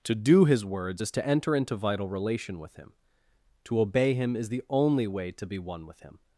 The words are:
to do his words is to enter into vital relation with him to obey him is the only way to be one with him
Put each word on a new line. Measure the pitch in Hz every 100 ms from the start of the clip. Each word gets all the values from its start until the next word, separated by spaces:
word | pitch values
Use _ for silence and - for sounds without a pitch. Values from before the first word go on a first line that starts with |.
to | -
do | 113 113 185
his | 165 127
words | 98 95 90 90
is | 87
to | - -
enter | 147 160
into | 143 131
vital | 110 104 101 95
relation | 95 104 117 - 87
with | 78 -
him | - _ _ _ _ _ _ _
to | - 113
obey | 107 127 135
him | 127 123 117
is | 107
the | 127 -
only | 139 147 139 107
way | 95 90
to | - 92
be | 98
one | 90 85
with | 80 -
him | 73 - _